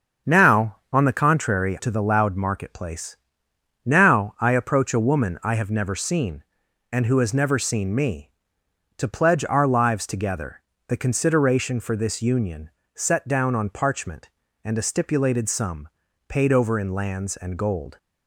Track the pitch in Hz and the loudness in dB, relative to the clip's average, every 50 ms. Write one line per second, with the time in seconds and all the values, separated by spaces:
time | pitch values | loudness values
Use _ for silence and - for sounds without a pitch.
0 | _ _ _ _ _ 131 156 190 190 151 110 107 113 110 - _ _ _ - 135 | _ _ _ _ _ 2 6 6 8 8 6 6 2 0 -6 _ _ _ 2 2
1 | 143 135 - - 151 147 160 147 - - 104 92 92 95 92 - - 123 101 110 | 2 2 2 2 2 2 2 2 0 0 0 0 0 -2 -2 -4 -4 -4 -2 0
2 | 101 104 107 107 107 104 92 98 98 95 98 - - - _ - 92 85 80 - | 0 2 2 4 2 2 0 -2 -2 -2 -4 -4 -8 -16 _ -12 -10 -10 -10 -10
3 | - - - _ _ _ _ _ _ _ _ _ _ _ _ _ _ 117 139 180 | -12 -14 -16 _ _ _ _ _ _ _ _ _ _ _ _ _ _ 2 4 6
4 | 196 185 139 107 101 107 - - 117 120 123 127 - - 151 135 131 - - 117 | 6 6 6 4 2 -2 -6 -2 0 2 2 0 0 0 0 0 0 2 0 0
5 | 110 123 151 151 120 92 85 - - 107 113 110 110 95 107 107 104 92 98 - | 2 2 2 2 0 0 -2 -4 -4 -2 -2 -2 -2 -2 -2 -2 -2 -2 -4 -6
6 | - - 175 170 135 92 76 71 _ _ _ _ _ _ _ _ _ _ - 123 | -4 -4 -2 -2 -2 -4 -6 -10 _ _ _ _ _ _ _ _ _ _ -2 -2
7 | 120 110 131 131 123 107 120 135 143 139 143 127 - - 120 110 98 95 101 127 | 0 2 2 2 2 2 0 0 0 2 0 -2 0 -2 -2 -2 -2 -2 -2 0
8 | 147 127 85 71 - _ _ _ _ _ _ _ _ _ _ _ _ _ _ - | 0 -2 -4 -6 -12 _ _ _ _ _ _ _ _ _ _ _ _ _ _ -8
9 | - 123 - - 160 165 175 147 - - - 143 143 135 127 120 120 120 113 98 | -8 -6 -2 2 2 4 4 2 0 -2 0 2 2 2 2 2 2 2 0 -2
10 | - - - 98 101 98 92 78 76 67 - - _ _ _ _ _ - 123 - | -6 -8 -6 -4 -4 -4 -4 -6 -8 -12 -14 -18 _ _ _ _ _ -6 -6 -2
11 | - 127 117 - - 165 156 156 139 131 127 131 - - 131 117 - - 113 101 | -2 -2 -2 0 0 2 2 4 2 2 2 0 -2 -2 -6 -6 -4 -4 -4 -2
12 | 113 107 - - 113 120 127 127 110 90 80 76 80 80 _ _ _ _ _ - | -2 -4 -4 -2 -2 0 0 0 -2 -4 -6 -10 -14 -18 _ _ _ _ _ -8
13 | - - 170 156 _ 120 139 135 131 131 127 113 104 98 _ - 139 139 131 - | -2 -2 -2 -2 _ -2 -2 0 0 0 0 -2 -2 -4 _ -2 -2 -2 -2 -2
14 | - 90 80 - - _ _ _ _ _ _ _ _ 110 110 110 107 - - - | -8 -10 -12 -12 -16 _ _ _ _ _ _ _ _ -4 -4 -2 -4 -2 -2 -4
15 | 165 - 151 143 135 131 123 120 110 - - - 113 92 82 76 76 - _ _ | -2 0 0 0 0 0 0 0 -2 -4 -4 -4 -4 -6 -6 -10 -12 -18 _ _
16 | _ _ _ _ _ _ - 143 139 135 135 127 120 107 113 107 98 95 92 98 | _ _ _ _ _ _ -2 0 2 4 4 2 2 2 0 -2 -2 -2 -4 -4
17 | 98 98 95 95 98 98 - - 92 92 92 85 104 104 98 82 71 67 - _ | -4 -4 -4 -6 -6 -6 -8 -8 -8 -8 -6 -4 -2 -2 -2 -4 -6 -12 -18 _
18 | _ _ _ _ _ | _ _ _ _ _